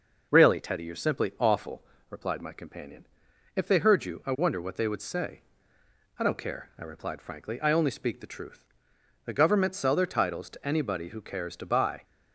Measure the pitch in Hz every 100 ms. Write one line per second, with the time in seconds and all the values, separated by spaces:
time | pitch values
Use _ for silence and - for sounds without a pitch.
0 | _ _ _ 151 143 87 - 90 85 85
1 | 156 135 104 - 117 104 - 67 _ _
2 | _ 104 95 80 80 - 80 87 71 73
3 | - _ _ _ _ - - 185 190 202
4 | 92 82 - 131 170 95 87 - 113 104
5 | - 180 156 - _ _ _ _ _ _
6 | _ - 185 - 98 69 - - 80 80
7 | 95 76 - 76 - 120 151 160 151 -
8 | 123 - - - 80 - _ _ _ _
9 | _ _ - 107 165 202 185 185 135 151
10 | 185 117 92 85 90 - 139 156 113 87
11 | 85 110 - 92 87 - 87 123 98 73
12 | _ _ _